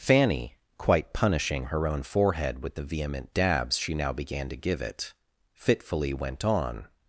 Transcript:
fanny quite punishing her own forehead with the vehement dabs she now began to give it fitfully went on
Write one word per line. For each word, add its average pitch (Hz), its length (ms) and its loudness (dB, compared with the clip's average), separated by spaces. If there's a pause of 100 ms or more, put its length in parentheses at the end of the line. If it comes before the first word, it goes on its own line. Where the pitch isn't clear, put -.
fanny 110 540 4 (240)
quite - 340 2
punishing 78 520 0
her 80 200 -2
own 76 160 -2
forehead 78 640 0
with 71 120 -8
the 76 80 -8
vehement 71 520 -6
dabs 80 420 2
she - 180 -4
now 71 200 -2
began 69 340 -6
to 67 80 -8
give 80 240 -2
it - 320 -8 (420)
fitfully 76 600 0
went 67 280 -6
on 71 440 -2 (220)